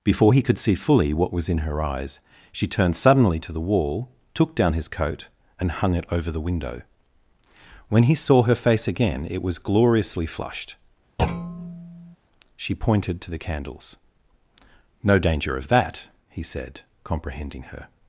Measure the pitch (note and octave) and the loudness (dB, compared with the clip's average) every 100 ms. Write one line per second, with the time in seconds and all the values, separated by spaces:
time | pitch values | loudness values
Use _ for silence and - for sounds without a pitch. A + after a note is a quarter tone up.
0 | - G2 G#2+ C3 B2 G2+ - F#2+ - C3+ | 2 4 6 6 2 0 0 0 2 2
1 | D2+ D2+ F2+ F2+ D#2+ D#2+ D2+ D2 D2+ C2+ | 4 0 0 -2 -2 -2 -2 -4 -4 -4
2 | C#2 - _ _ _ - G#2 - F2+ E2 | -8 -12 _ _ _ -8 -4 0 0 4
3 | C3 C#3 A2 E2 - D#2+ E2+ G2+ D2 E2+ | 4 6 4 2 -4 -6 0 0 0 -4
4 | B2+ _ _ - D#3+ - F2+ D#2+ - - | -8 _ _ -2 0 2 2 2 -6 -4
5 | D2+ C2 - _ _ - F2+ - F#2+ F2 | -4 -4 -14 _ _ -4 -4 0 0 0
6 | - F2 E2 D#2+ D#2+ F2 C2 A#1+ - _ | -2 -4 -4 -6 -4 -4 -6 -12 -16 _
7 | _ _ _ _ _ _ - - _ G#2+ | _ _ _ _ _ _ -20 -20 _ 4
8 | A#2+ D#3 - C3 A#2 A#2 B2 A2 - F2+ | 4 2 6 4 6 2 4 2 0 0
9 | A2+ C2+ E2+ F#2 F#2 E2+ - G2+ A#2+ A2+ | -2 -2 -6 -4 -4 -6 0 4 6 4
10 | G2 - E2 - - - - - _ _ | 0 -4 -6 -6 -10 -10 -14 -18 _ _
11 | _ - F3 F3 E3+ F3 F3 F3 - - | _ -4 -2 -2 -10 -12 -14 -16 -18 -20
12 | - - _ _ _ _ - G2 - G#2+ | -20 -20 _ _ _ _ -8 -2 0 0
13 | F#2+ F2 - E2 - D2+ C#2 B1+ - - | 0 -8 -8 -10 -8 -8 -8 -12 -14 -16
14 | _ _ _ _ _ - _ _ _ _ | _ _ _ _ _ -20 _ _ _ _
15 | G#2 G2 E2+ D#2 C#2+ C2 C2 B2 G2+ - | 2 4 4 0 -2 -6 2 2 2 -10
16 | - _ _ - E2+ - B1+ - _ _ | -18 _ _ -10 -8 -8 -10 -16 _ _
17 | - E2 D2+ C#2+ C#2+ C2+ - - - _ | -6 -6 -6 -10 -10 -12 -16 -18 -20 _